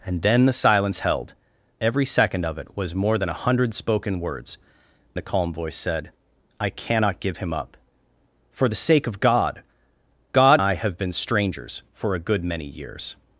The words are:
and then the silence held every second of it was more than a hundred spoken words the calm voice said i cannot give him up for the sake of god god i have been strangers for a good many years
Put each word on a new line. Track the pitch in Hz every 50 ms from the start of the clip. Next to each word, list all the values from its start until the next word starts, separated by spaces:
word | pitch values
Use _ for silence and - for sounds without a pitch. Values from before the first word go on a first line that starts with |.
| -
and | 95 90 85
then | 87 104 117 123 127
the | 135 123
silence | - - 117 107 101 101 101 95 -
held | - 92 78 65 62 - - _ _ _ _ _ _ _ _ _
every | 113 113 117 143 139
second | - - - 113 98 - 92 82
of | 82 78
it | 73 69 - -
was | 101 95 85 82
more | 95 95 107 110
than | 104 95 87
a | 80
hundred | - - 123 127 120 127 117 107
spoken | - - - 110 104 - 104 95 90
words | 85 82 71 62 58 - - _ _ _ _ _ _ _ _ _ _ _ _
the | 90
calm | - - - 95 87 85
voice | 82 82 82 80 -
said | - - 90 82 80 80 82 _ _ _ _ _ _ _ _ _ _
i | 107 101
cannot | - - - - 120 113 107 101 92 -
give | - 95 87 -
him | 98 87
up | 82 78 64 - - _ _ _ _ _ _ _ _ _ _ _ _ _ _ _
for | _ - 135 120
the | 110
sake | - - - 160 151 -
of | - 101 -
god | - 120 117 120 90 73 - - - _ _ _ _ _ _ _ _ _ _ _ _ _
god | - 131 131 135 147
i | 156 98 98 95
have | 87 - 104 85
been | - 98 90
strangers | 87 - - - 120 104 101 95 85 69 60 58 - - _ _
for | _ - - 107 95
a | 87
good | 82 - 107 95 82
many | 87 85 82 76
years | 71 67 76 69 58 50 - - - - _ _ _ _